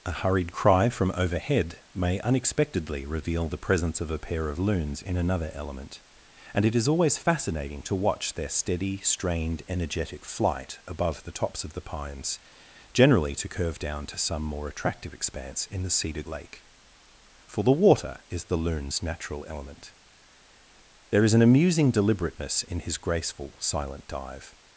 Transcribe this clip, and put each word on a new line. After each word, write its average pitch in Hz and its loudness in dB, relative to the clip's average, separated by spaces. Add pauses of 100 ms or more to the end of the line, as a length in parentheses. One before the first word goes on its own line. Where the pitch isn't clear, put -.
A - -4
hurried 95 2
cry 98 6
from 95 2
overhead 87 0 (140)
may 92 0
unexpectedly 90 0
reveal 82 -2
the - -6
presence 85 2
of 80 -4
a 80 -2
pair 80 -4
of 73 -6
loons 87 0
in 92 -6
another 87 0
element, 71 -10 (540)
and 104 4
it 113 4
is 117 4
always 160 2
fascinating 73 -2
to - -4
watch 95 0
their 73 -6
steady, 98 -2
strained, 82 -2
energetic 85 -4
flight 71 -4
above 85 -2
the 85 -12
tops - -6
of 78 -12
the 73 -8
pines, 71 -8 (540)
generally 101 6
to - -8
curve 85 -4
down 73 -6
to - -14
some 78 -4
more 73 -4
attractive - -6
expanse - -8
in 92 -6
the 92 -4
cedar 76 -2
lake. - -12 (840)
For - -4
the 127 6
water 151 4
is 87 -6
the 87 0
loon's 78 -2
natural 80 -6
element. 71 -14 (1120)
There 107 6
is 107 6
an 117 8
amusing 143 8
deliberateness 98 0
in 87 -6
his - -6
graceful, 80 -4
silent 69 -4
dive. 67 -12 (220)